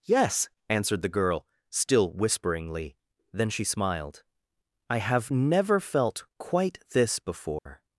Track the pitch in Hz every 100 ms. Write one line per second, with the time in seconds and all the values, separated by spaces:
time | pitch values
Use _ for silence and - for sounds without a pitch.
0 | - 247 214 - - _ - 107 104 101
1 | 95 101 92 80 _ _ _ - - 127
2 | 92 87 110 - 90 82 82 80 76 _
3 | _ _ _ 92 110 - 104 - 98 85
4 | 73 - _ _ _ _ _ _ _ 117
5 | 101 123 117 131 139 175 202 202 - 147
6 | 117 - - _ - 175 185 - _ 127
7 | 117 - - 87 - 76 - - _